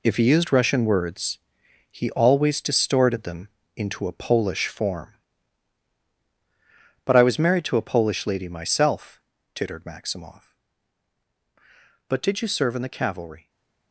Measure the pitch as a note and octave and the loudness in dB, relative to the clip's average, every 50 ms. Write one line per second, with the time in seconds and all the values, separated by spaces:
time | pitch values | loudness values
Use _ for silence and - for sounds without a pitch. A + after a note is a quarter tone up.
0 | _ A2+ - - A2+ A#2+ D3 E3 E3 - C#3 B2+ A#2+ - - B2+ A#2 G#2+ G#2 F#2 | _ 0 2 4 4 4 4 2 2 2 2 2 2 2 0 0 2 2 2 0
1 | F2 E2+ F2 - - - - _ _ _ _ _ _ _ _ _ _ _ _ - | 0 -4 -8 -8 -10 -10 -10 _ _ _ _ _ _ _ _ _ _ _ _ -6
2 | B2 - - - A#2 B2 C#3 C#3 D3 D3+ C#3+ - _ - C#3 - - - - C3 | -6 -4 0 4 4 6 6 6 2 0 0 -2 _ -4 -2 -2 0 0 2 4
3 | B2+ B2 A2+ A2+ - F2 E2+ E2+ F#2+ - _ _ _ _ _ - G#2 G2 - - | 4 4 2 -2 -6 -8 -10 -10 -12 -16 _ _ _ _ _ -6 -6 -6 -4 -6
4 | G#2 F2+ - _ - - A#2+ A#2 G#2+ G2 E2 - - - - - A2+ G2+ F#2 E2 | -6 -8 -6 _ -2 0 0 2 2 -2 -4 -4 -6 -8 -4 -4 -4 -4 -4 -6
5 | D2 - _ _ _ _ _ _ _ _ _ _ _ _ _ _ _ _ _ _ | -10 -14 _ _ _ _ _ _ _ _ _ _ _ _ _ _ _ _ _ _
6 | _ _ _ _ _ _ _ _ _ _ _ _ _ _ _ _ _ _ _ _ | _ _ _ _ _ _ _ _ _ _ _ _ _ _ _ _ _ _ _ _
7 | _ - B2 B2 B2 B2+ A2+ - D#3+ E3+ F#3 F3+ D#3+ - - A#2 - - - A#2+ | _ 4 6 6 6 6 4 2 2 2 2 0 0 0 -2 -2 -2 2 0 2
8 | A2 A2 F#2+ - - A2 G2 F#2+ F#2 F2 F2 E2 E2 - - - D3 D3+ A#2+ - | 2 2 -2 -2 -2 -2 -2 -2 -4 -8 -10 -8 -6 -4 0 2 2 2 0 -4
9 | - - - _ _ _ _ _ _ _ _ - G#2 - - E2 E2+ F2 D#2+ D#2 | -8 -20 -20 _ _ _ _ _ _ _ _ -6 -6 -6 -6 -12 -12 -14 -16 -12
10 | _ - - F#2 E2 D#2+ - - _ _ _ _ _ _ _ _ _ _ _ _ | _ -10 -10 -10 -12 -16 -18 -20 _ _ _ _ _ _ _ _ _ _ _ _
11 | _ _ _ _ _ _ _ _ _ _ _ _ _ _ _ _ _ _ _ _ | _ _ _ _ _ _ _ _ _ _ _ _ _ _ _ _ _ _ _ _
12 | _ _ C#3 B2+ - G3 G3+ - A#3 G3+ - - D3 B2 A#2 B2 B2 C3 - - | _ _ -4 -2 -2 -4 -4 -2 -6 -6 -2 -2 -2 -2 -2 -4 -8 -8 -4 -4
13 | C3+ G#2+ F2+ F#2 E2+ E2 D#2 D#2 _ _ _ _ _ _ _ _ _ _ | -4 -4 -4 -6 -12 -14 -16 -18 _ _ _ _ _ _ _ _ _ _